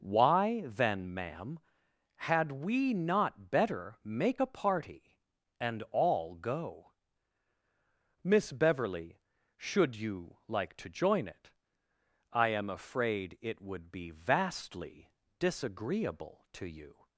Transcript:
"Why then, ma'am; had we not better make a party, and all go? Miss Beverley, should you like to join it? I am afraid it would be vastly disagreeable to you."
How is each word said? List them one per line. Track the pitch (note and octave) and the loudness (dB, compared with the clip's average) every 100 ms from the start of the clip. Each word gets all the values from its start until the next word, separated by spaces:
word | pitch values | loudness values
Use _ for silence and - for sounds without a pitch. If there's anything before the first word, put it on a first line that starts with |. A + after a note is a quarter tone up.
"Why | F#2+ G#2+ C3 F3 G#3 A#3 | 2 6 8 6 4 -2
then, | D3+ G#2 A#2 G2 F#2 | -6 0 2 2 -4
ma'am; | F#2 F2 D2+ G#2 E3 _ _ _ _ _ | -6 -6 -8 -10 -10 _ _ _ _ _
had | _ - E3 D#3 | _ 0 2 2
we | C3+ D#3+ B3+ C4+ | -4 -2 0 2
not | G#3 E3 G3 F3+ - F#2+ | 0 2 2 0 -2 0
better | C#3 A3 A2 F2+ A2+ | 2 2 0 -8 -12
make | G#2+ A2 G3+ B3+ | -6 0 0 2
a | C4 | -4
party, | - G3+ F#3 - D2+ _ _ _ _ _ _ | 0 0 0 -4 -16 _ _ _ _ _ _
and | A#2+ A2+ A2 | -4 -2 -2
all | A#2 E3+ A#2+ E2 F2 | 2 2 2 -2 -6
go? | G2 D3+ C#3+ E2+ - _ _ _ _ _ _ _ _ _ _ _ _ _ | -4 -4 -6 -12 -20 _ _ _ _ _ _ _ _ _ _ _ _ _
Miss | F3 G#3 - | 4 4 4
Beverley, | C3 D#3 C#3 A2 F2 E2+ - _ _ _ _ | 2 2 4 -2 -4 -8 -18 _ _ _ _
should | - G#3 D3+ A2 | -2 2 2 2
you | A2 F#2+ E2+ - - | -4 -4 -8 -18 -4
like | A2 F2+ - | -4 -4 -8
to | F#2+ | -14
join | - F#3+ G#3 F#2+ | 0 2 2 -2
it? | - - _ _ _ _ _ _ _ _ | -12 -20 _ _ _ _ _ _ _ _
I | A#2+ A2+ | 2 4
am | G#2+ G2+ | 2 0
afraid | F2+ - B2+ A#2 G#2 F#2 E2 | -6 -6 0 2 0 -4 -6
it | A2+ G#2+ | -6 -6
would | G2 F#2 E2+ | -8 -8 -8
be | F#2 E2+ | -10 -10
vastly | D#2 E2 D3+ F#3+ - - F2+ D#2 - - _ _ _ | -6 2 2 2 -6 -10 -10 -10 -14 -20 _ _ _
disagreeable | F3+ - B2 F#2 A2 G#3 D#3 D#2+ D#2 - _ | 0 0 -6 -6 -4 -2 -2 -6 -12 -16 _
to | - | -10
you." | F#2 D#2 D2 - _ | -10 -10 -16 -20 _